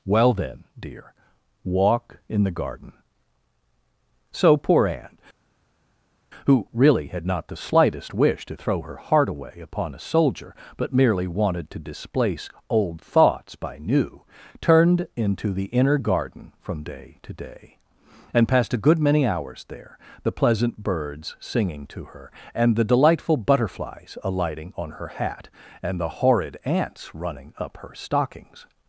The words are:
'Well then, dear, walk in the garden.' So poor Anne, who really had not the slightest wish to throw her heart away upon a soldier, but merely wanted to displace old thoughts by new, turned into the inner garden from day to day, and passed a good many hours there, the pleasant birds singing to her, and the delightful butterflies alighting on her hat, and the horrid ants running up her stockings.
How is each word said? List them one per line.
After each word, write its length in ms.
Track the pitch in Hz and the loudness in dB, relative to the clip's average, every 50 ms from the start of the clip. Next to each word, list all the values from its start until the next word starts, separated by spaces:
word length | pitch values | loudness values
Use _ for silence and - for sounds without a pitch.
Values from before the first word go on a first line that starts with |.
| _ | _
'Well 300 | 98 101 - - - 113 | 2 2 4 4 4 2
then, 300 | 95 78 65 58 - - _ _ - | 0 -4 -6 -8 -14 -20 _ _ -14
dear, 340 | - - - 110 - - _ _ _ _ _ _ _ _ _ _ _ | -12 -12 -12 -14 -18 -20 _ _ _ _ _ _ _ _ _ _ _
walk 580 | 92 90 92 95 104 117 120 _ - - _ _ | -4 0 2 4 4 2 0 _ -12 -20 _ _
in 160 | _ 107 104 101 | _ 0 0 0
the 80 | 98 | 0
garden.' 420 | 85 82 71 67 58 - - - _ _ _ _ _ _ _ _ _ _ _ _ _ _ _ _ _ _ _ _ _ _ _ _ _ _ _ _ - | 0 -4 -6 -8 -8 -12 -16 -20 _ _ _ _ _ _ _ _ _ _ _ _ _ _ _ _ _ _ _ _ _ _ _ _ _ _ _ _ -4
So 240 | - - 170 151 | 2 6 6 6
poor 300 | 143 - - 175 143 110 | 6 4 4 4 4 4
Anne, 300 | 92 76 62 - - _ _ _ - _ _ _ _ _ _ _ _ _ _ _ _ _ _ _ _ _ _ _ _ - - - | 2 0 -6 -10 -18 _ _ _ -20 _ _ _ _ _ _ _ _ _ _ _ _ _ _ _ _ _ _ _ _ -20 -4 4
who 220 | - 139 123 98 _ - | 4 4 4 2 _ 0
really 340 | 117 127 151 127 82 73 | 4 4 6 6 4 -2
had 180 | - - 90 80 | -4 -8 -6 -2
not 220 | 90 92 85 - | -2 -4 -4 -4
the 80 | - 90 | -8 -14
slightest 580 | - - - - 160 156 113 82 71 - - - | -12 -8 2 4 4 4 4 0 -4 -12 -8 -2
wish 320 | 101 139 139 - - - | 0 2 2 0 -2 -8
to 100 | - 82 | -12 -12
throw 260 | - - 120 101 85 | -6 -4 -4 -2 -2
her 160 | 80 76 73 | -4 -10 -14
heart 320 | - - - 151 151 139 104 | -14 -4 0 2 2 2 0
away 300 | 85 71 67 - - 87 | -4 -8 -10 -12 -12 -14
upon 320 | 82 - - 104 92 78 67 | -16 -8 -6 -4 -4 -4 -6
a 60 | - | -12
soldier, 540 | - - - 165 165 135 87 - - - - - - - - | -8 0 2 2 2 2 0 -4 -14 -18 -20 -20 -20 -20 -6
but 180 | - - - 131 | -6 -6 0 2
merely 320 | 127 135 120 104 90 92 | 4 4 4 4 2 -2
wanted 440 | 90 85 98 107 98 87 87 80 _ | -2 -2 0 0 0 0 -4 -6 _
to 100 | - 85 | -12 -12
displace 680 | 73 78 73 - - - - 131 120 104 87 78 - - - - _ _ | -12 -12 -14 -14 -16 -8 -2 -2 0 0 -2 -4 -10 -16 -20 -20 _ _
old 300 | 120 110 104 87 85 82 | 0 0 0 0 -4 -10
thoughts 560 | _ _ - 160 160 120 73 64 _ - - | _ _ 4 4 4 4 4 -2 _ -18 -12
by 220 | _ 80 71 64 | _ -10 -10 -10
new, 460 | 73 76 90 131 147 139 123 - - _ _ - - - - _ - | -8 -2 0 2 2 0 0 -6 -20 _ _ -20 -20 -20 -20 _ -4
turned 480 | - - 160 160 170 175 180 170 175 - _ | 2 4 6 6 6 4 4 2 0 -6 _
into 380 | - 110 101 95 - - 104 95 | -2 0 0 0 0 -2 -2 -2
the 120 | 95 98 | -2 -4
inner 320 | - - 123 131 135 147 | 0 2 2 2 4 2
garden 560 | 143 107 107 95 82 71 67 _ 58 57 - _ _ | 0 0 0 0 0 -2 -4 _ -16 -18 -18 _ _
from 220 | _ - 85 78 | _ -8 -8 -6
day 380 | 76 76 71 67 67 67 67 _ | -8 -10 -12 -12 -14 -18 -20 _
to 100 | - - | -16 -14
day, 460 | 95 - 73 65 60 - - - _ _ _ _ _ _ _ _ - - - _ - | -12 -12 -12 -14 -14 -18 -20 -20 _ _ _ _ _ _ _ _ -20 -20 -20 _ 2
and 140 | 120 117 - | 2 4 4
passed 260 | 127 127 117 - - | 4 2 2 0 -4
a 40 | 110 | 2
good 220 | - 147 170 160 | 4 2 4 4
many 240 | 151 143 147 151 139 | 4 2 4 4 2
hours 400 | 113 92 82 71 65 - - - - | 2 0 -2 -4 -8 -12 -16 -16 -16
there, 300 | 78 - - - - _ - - - - _ | -16 -16 -16 -20 -20 _ -20 -20 -20 -6 _
the 80 | 113 | -6
pleasant 460 | - - 143 123 117 101 120 120 - - | -2 2 2 2 2 2 0 -2 -2 -4
birds 580 | 101 110 92 82 76 73 73 76 78 - - _ | -4 -2 -2 -2 -4 -6 -8 -10 -12 -14 -16 _
singing 480 | - - - 123 107 90 78 73 71 | -18 -4 -2 0 0 0 -4 -8 -12
to 200 | - - 98 - | -12 -12 -12 -12
her, 260 | - - 69 67 - _ - - - | -12 -14 -18 -20 -20 _ -20 -20 -10
and 240 | _ 113 117 120 113 | _ 2 2 2 4
the 80 | 117 113 | 2 2
delightful 520 | 101 127 127 143 160 170 156 - - 160 | 2 4 4 6 4 4 2 0 -2 -2
butterflies 840 | 131 98 - 139 127 117 98 - - 76 - - - - - - - - | 0 2 2 2 2 2 -4 -4 -8 -8 -8 -10 -16 -20 -18 -16 -6 -4
alighting 500 | 98 95 92 87 82 80 87 78 90 - | -2 -2 -2 -2 -2 -4 -8 -12 -10 -8
on 160 | - 85 78 | -8 -8 -8
her 160 | - - 85 80 | -8 -12 -12 -12
hat, 400 | - - 120 87 - - - - _ - - - - - | -6 -6 -6 -6 -6 -8 -18 -20 _ -20 -20 -20 -18 -8
and 180 | - 87 92 87 | -6 -6 -4 -2
the 180 | 85 82 - - | -4 -4 -4 0
horrid 400 | - 131 123 101 82 71 69 - _ | 2 2 4 2 0 -4 -10 -8 _
ants 480 | 131 160 190 - - _ - - - - | -2 -2 -2 -2 -4 _ -16 -18 -16 -10
running 400 | 82 85 85 76 67 67 73 - | -8 -8 -8 -8 -10 -14 -18 -10
up 220 | - 85 73 - - | -10 -10 -10 -10 -16
her 160 | - - - | -18 -16 -16
stockings. 720 | - - - 143 143 139 - - - - _ _ - - _ _ _ _ | -18 -8 -2 -2 -2 -2 -2 -8 -18 -20 _ _ -20 -20 _ _ _ _